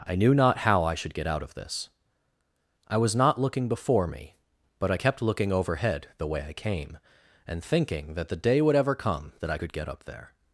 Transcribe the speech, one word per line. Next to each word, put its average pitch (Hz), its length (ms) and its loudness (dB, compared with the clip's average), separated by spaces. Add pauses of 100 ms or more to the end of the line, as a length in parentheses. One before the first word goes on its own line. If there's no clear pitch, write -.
I 92 100 -4
knew 110 180 6
not 131 260 4
how 98 240 4
I 82 120 0
should 82 180 -8
get 78 140 -4
out 80 160 -2
of - 100 -12
this. - 360 -10 (960)
I 107 100 0
was 110 180 2
not 131 240 4
looking 127 300 0
before 110 380 2
me, 69 280 -10 (440)
but 95 120 0
I 92 60 2
kept - 260 0
looking 107 320 0
overhead 90 540 -2 (100)
the 80 100 -6
way 76 200 -4
I 78 60 -12
came 82 440 -6 (500)
and 85 160 -8
thinking 78 520 -2
that 80 140 -6
the 90 80 -4
day 123 240 2
would 151 140 4
ever 139 200 4
come 76 460 -4
that 80 100 -4
I 78 80 -2
could 82 160 -6
get 76 160 -6
up - 160 -12
there. - 300 -16 (180)